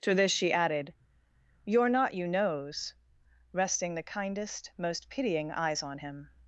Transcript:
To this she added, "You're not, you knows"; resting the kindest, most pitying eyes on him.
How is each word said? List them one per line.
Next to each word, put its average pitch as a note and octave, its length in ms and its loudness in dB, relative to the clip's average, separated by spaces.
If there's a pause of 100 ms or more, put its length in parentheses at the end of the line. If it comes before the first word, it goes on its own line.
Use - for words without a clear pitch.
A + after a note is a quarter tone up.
To G3 140 4
this F#3+ 160 6
she F3 200 2
added, D#3 420 2 (720)
"You're A#3+ 240 4
not, B3+ 260 2
you F3+ 120 -2
knows"; E3+ 680 -2 (580)
resting F3+ 420 0
the E3 80 -4
kindest, G3+ 720 -6
most E3+ 320 -4
pitying D#3+ 420 0
eyes D#3 320 -2
on C#3 160 -8
him. C#3+ 320 -12 (180)